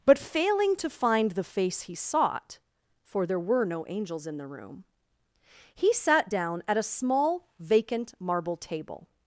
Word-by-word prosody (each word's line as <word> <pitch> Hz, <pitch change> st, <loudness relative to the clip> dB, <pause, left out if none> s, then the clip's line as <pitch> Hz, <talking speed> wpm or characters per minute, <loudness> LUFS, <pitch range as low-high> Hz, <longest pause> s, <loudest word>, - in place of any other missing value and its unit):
But 275 Hz, 0 st, +9 dB
failing 395 Hz, +6 st, +1 dB
to 325 Hz, -, -4 dB
find 225 Hz, -5 st, +1 dB
the 190 Hz, +1 st, -4 dB
face 185 Hz, 0 st, -1 dB
he 175 Hz, -, -13 dB
sought, 310 Hz, -, +1 dB, 0.4 s
for 195 Hz, -3 st, -3 dB
there 185 Hz, 0 st, -2 dB
were 230 Hz, +7 st, +1 dB
no 165 Hz, -3 st, -6 dB
angels 170 Hz, -5 st, -7 dB
in 155 Hz, -2 st, -9 dB
the 140 Hz, -1 st, -11 dB
room, 140 Hz, +7 st, -16 dB, 0.9 s
he 415 Hz, +5 st, +2 dB
sat 315 Hz, -9 st, +5 dB
down 170 Hz, -4 st, -4 dB
at 210 Hz, +1 st, +1 dB
a 220 Hz, -, +1 dB
small 275 Hz, +10 st, +1 dB
vacant 225 Hz, +6 st, 0 dB
marble 175 Hz, -2 st, -3 dB
table. 160 Hz, -1 st, -11 dB
210 Hz, 160 wpm, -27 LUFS, 175-270 Hz, 0.9 s, But